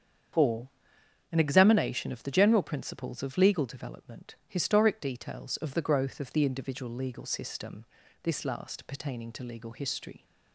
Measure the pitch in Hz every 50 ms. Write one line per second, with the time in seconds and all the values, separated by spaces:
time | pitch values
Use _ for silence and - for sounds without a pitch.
0 | _ _ _ _ _ _ - 165 147 120 113 113 127 - _ _ _ _ _ _
1 | _ _ _ _ _ _ - 165 156 143 139 185 190 208 220 185 131 120 120 -
2 | - 135 127 - - 143 127 180 196 214 233 202 160 - 151 135 120 - - -
3 | - 127 120 - - 135 - 185 185 208 196 - 139 113 - 120 - 120 117 -
4 | _ - 117 117 - - - _ _ _ - 180 - - - 208 220 220 - _
5 | - 139 127 - - 131 123 117 120 123 - - 170 143 - 170 147 - 151 135
6 | 135 131 - - 139 - - 156 147 135 131 135 131 - 127 - 127 117 117 123
7 | 131 131 120 127 - - - - - - - - - - - 107 110 _ _ _
8 | _ _ _ _ - 165 156 - - 139 120 - - - - - - - 139 -
9 | - 147 127 117 117 117 113 - 127 120 117 117 117 113 117 - 143 131 - -
10 | - 120 - - _ _ _ _ _ _